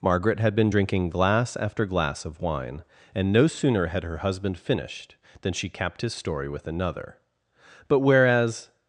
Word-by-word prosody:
Margaret 95 +4 +2
had 110 -2 +2
been 110 -2 +4
drinking 100 -3 +1
glass 100 +8 +2
after 105 +1 -2
glass 90 -7 -2
of - - -12
wine, 75 -8 -5 0.3
and 95 +2 0
no 120 +8 +7
sooner 120 - +1
had 85 - -4
her 85 -1 -7
husband 95 -1 -3
finished - - -5 0.3
than - - -2
she - - -4
capped - - -6
his - - -3
story 70 0 -5
with 75 +2 -10
another. 85 +1 -6 0.7
But 145 -2 +5
whereas 125 -4 +4
95 Hz, 170 wpm, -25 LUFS, 85-115 Hz, 0.7 s, no